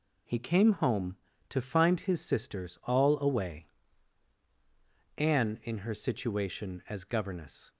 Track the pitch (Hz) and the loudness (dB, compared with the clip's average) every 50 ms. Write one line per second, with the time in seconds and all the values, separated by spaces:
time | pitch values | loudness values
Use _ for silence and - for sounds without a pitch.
0 | _ _ _ _ _ _ - 120 - - 175 185 208 226 196 - - 131 113 101 | _ _ _ _ _ _ -4 -4 -2 2 4 6 6 6 4 4 2 2 2 2
1 | 92 90 95 _ _ _ _ _ _ _ - 135 127 - - 165 165 175 180 - | 0 -4 -6 _ _ _ _ _ _ _ -4 -4 -4 2 4 4 6 6 4 2
2 | - - 180 - - - 139 113 - - - 95 92 92 - _ - - 123 131 | 0 -2 -2 -2 0 -2 -2 -2 -2 -6 -6 -8 -8 -8 -10 _ -4 0 2 4
3 | 139 143 151 143 147 143 135 113 95 87 78 78 - _ _ _ _ _ _ _ | 4 4 4 2 0 0 0 0 -2 -4 -8 -12 -16 _ _ _ _ _ _ _
4 | _ _ _ _ _ _ _ _ _ _ _ _ _ _ _ _ _ _ _ _ | _ _ _ _ _ _ _ _ _ _ _ _ _ _ _ _ _ _ _ _
5 | _ _ _ - 147 160 156 135 117 107 107 - - 117 113 104 98 117 107 - | _ _ _ -2 0 2 4 2 2 0 -2 -6 -6 -6 -6 -4 -4 -4 -4 -2
6 | - - 110 - - 120 101 104 101 92 - - 104 95 90 90 _ - 107 98 | -2 -2 -2 -2 -2 -2 0 0 -2 -2 -4 -6 -6 -6 -8 -8 _ -8 -8 -8
7 | 90 _ - 110 101 101 92 85 78 80 - - - - _ | -6 _ -2 -2 -2 -2 -6 -8 -10 -12 -16 -18 -18 -20 _